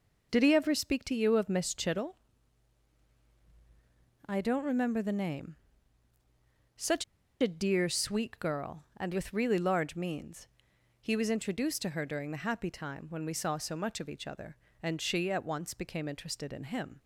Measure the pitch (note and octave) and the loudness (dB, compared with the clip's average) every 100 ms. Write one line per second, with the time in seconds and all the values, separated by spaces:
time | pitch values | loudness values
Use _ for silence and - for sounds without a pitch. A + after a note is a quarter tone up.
0 | _ _ _ A#3+ C#4 D#4 D4 D4 - C4+ | _ _ _ 6 8 8 6 0 2 -2
1 | - B3 G#3+ A3+ G3+ F#3 F3 - F3 E3+ | 0 2 6 6 4 2 0 -2 0 0
2 | C#4+ - _ _ _ _ _ _ _ _ | -2 -8 _ _ _ _ _ _ _ _
3 | _ _ _ _ - - - - _ _ | _ _ _ _ -20 -20 -20 -20 _ _
4 | _ _ - G3 G3 C4+ C#4+ B3+ B3 A3+ | _ _ -2 0 2 2 2 2 2 2
5 | G3+ G3+ F#3 C#3+ - D#3 _ _ _ _ | 0 0 0 -2 -8 -16 _ _ _ _
6 | _ _ _ _ _ _ _ - - E4+ | _ _ _ _ _ _ _ -8 0 0
7 | - _ _ _ A#3 E3 G3 F#3 F3 - | 0 _ _ _ 0 2 2 4 4 0
8 | - G#3 A#3 - E3+ C#3+ - D#3+ _ - | 0 -2 -2 -4 -2 -2 -6 -10 _ -8
9 | F#3 F#3 - G3 B3 F#3+ F3+ F#3 D#3 E3+ | -4 -2 -2 0 2 4 4 2 0 -2
10 | F3+ D3+ D3+ E3 - _ _ _ _ _ | -4 -4 -8 -16 -20 _ _ _ _ _
11 | - A3 A3 A3+ - F#3 D4 - F#3+ D#3 | 0 2 2 2 0 0 -2 0 -2 -2
12 | C#3+ D3 D3 D3+ F#3 A3+ F3+ - D3 C#3 | -2 -4 -4 -4 -4 -2 -4 -6 -8 -8
13 | D#3 E3 D#3+ D#3+ F3 D3+ - D#3+ G#3+ - | -8 -6 -4 -2 -2 -2 -4 -4 -4 -4
14 | D3 C#3+ - C3+ - - _ _ E3 D#3+ | -10 -8 -10 -10 -12 -16 _ _ -4 -2
15 | - F3+ F3+ F#3+ - D3+ E3+ - F3 E3 | 0 0 2 0 -2 -4 -6 -8 -6 -4
16 | D3+ D3 D#3+ - C#3+ C3 C#3 A#3 D#3+ - | -6 -6 -10 -8 -6 -8 -6 -6 -6 -10